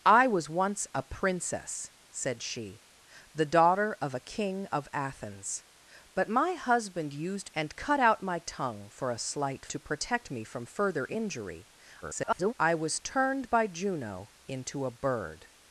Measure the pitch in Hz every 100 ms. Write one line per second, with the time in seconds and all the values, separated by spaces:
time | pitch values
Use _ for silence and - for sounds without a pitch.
0 | 185 220 262 190 147 165 196 202 - -
1 | - - 190 185 - 104 - - - -
2 | - - 139 117 - 123 104 95 - -
3 | - - - 147 151 165 170 185 214 -
4 | 147 131 - - 202 190 196 147 139 143
5 | 135 - 107 98 95 - - - - -
6 | - - 175 233 330 339 247 240 208 175
7 | 151 143 170 196 - 160 156 - - 285
8 | 233 214 190 170 - - 135 104 101 -
9 | 131 113 - 151 139 135 - 147 - 151
10 | - 240 - 127 110 127 120 - 202 175
11 | - 214 214 135 98 82 - - - -
12 | 80 - - 127 190 254 160 170 156 -
13 | - 269 269 269 240 233 220 165 196 170
14 | 110 92 104 - - 131 123 143 131 120
15 | 135 120 82 78 - - -